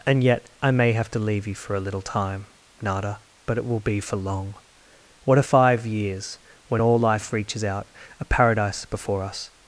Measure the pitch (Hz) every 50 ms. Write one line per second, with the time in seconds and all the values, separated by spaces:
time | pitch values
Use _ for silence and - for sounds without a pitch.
0 | _ 139 139 131 127 127 120 - - - - _ - 135 131 123 120 120 110 113
1 | 113 - - 117 107 107 107 101 104 107 95 - - - 101 98 95 98 95 98
2 | 95 - - 110 98 95 98 95 101 - - _ _ _ _ _ 113 101 95 98
3 | 98 101 104 - - _ _ _ _ - 117 120 110 120 117 110 104 120 104 104
4 | - - - 101 95 98 98 95 95 98 101 - - _ _ _ _ _ - -
5 | _ _ _ _ - 139 131 143 135 - - 131 127 127 123 113 117 113 107 107
6 | 104 98 95 95 101 - - - - - - - _ - 120 113 113 117 117 117
7 | 117 110 107 107 - - - 110 104 - - 110 107 101 95 101 - - _ -
8 | - - - _ - _ - - 123 117 110 107 104 101 - - - - - 104
9 | - - 101 95 95 98 - - - - _ _ _